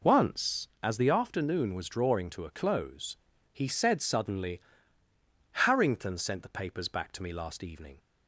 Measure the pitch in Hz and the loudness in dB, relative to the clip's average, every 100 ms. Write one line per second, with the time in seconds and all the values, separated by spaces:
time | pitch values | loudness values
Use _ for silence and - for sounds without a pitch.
0 | - 269 117 - - - - _ 110 113 | 8 6 6 0 -4 -4 -10 _ -2 2
1 | 127 190 247 180 147 175 113 92 87 117 | 4 4 2 -2 0 0 0 -2 -4 0
2 | 127 110 87 - 80 - 185 165 69 65 | 2 2 0 -8 -10 -2 0 0 -4 -10
3 | - - _ _ _ - 135 - 233 202 | -14 -14 _ _ _ -6 -4 0 2 2
4 | - 120 107 98 90 87 _ _ _ _ | 0 0 0 -4 -4 -8 _ _ _ _
5 | _ _ _ _ _ - - 262 170 113 | _ _ _ _ _ 0 2 4 4 2
6 | 98 87 - 95 - - 95 - 87 87 | -4 -4 -4 -4 -8 -8 -6 -6 -4 -4
7 | 82 - 90 85 82 - 87 82 73 67 | -6 -8 -6 -6 -8 -8 -10 -12 -16 -18
8 | _ _ | _ _